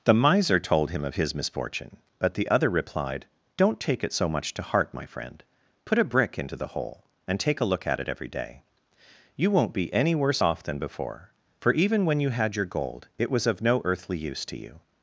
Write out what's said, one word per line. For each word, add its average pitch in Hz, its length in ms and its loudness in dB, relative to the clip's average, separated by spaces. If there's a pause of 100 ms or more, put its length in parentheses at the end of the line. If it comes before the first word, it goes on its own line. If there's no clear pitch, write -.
The 113 120 6
Miser 139 440 6
told 78 300 2
him 76 160 -4
of 67 80 -4
his 73 220 0
misfortune; - 600 -8 (200)
but 90 160 0
the 104 140 -2
other 131 240 2
replied, 71 560 -4 (280)
"Don't 214 240 4
take - 240 -2
it - 80 -4
so - 160 0
much 78 280 -2
to - 80 -6
heart, - 320 0
my 71 100 -8
friend; 62 380 -14 (420)
put 226 140 0
a 226 40 2
brick 127 360 0
into 69 160 -6
the 69 180 -10
hole, 58 320 -8 (220)
and 95 120 -2
take 147 200 -2
a 110 100 0
look 92 160 0
at 65 140 0
it 67 100 -6
every 65 180 -8
day: 60 360 -10 (720)
you 190 160 0
won't 139 240 2
be 90 180 -2
any 151 220 2
worse 139 260 0
off 82 240 2
than 73 160 -6
before, 67 540 -8 (260)
for - 140 2
even 202 320 2
when 151 160 2
you 139 80 0
had 110 260 -2
your 101 100 -2
gold 67 520 -6
it 113 120 0
was 120 160 0
of 110 160 0
no 117 220 4
earthly 90 340 -2
use 76 280 -6
to - 120 -10
you." 57 220 -14 (240)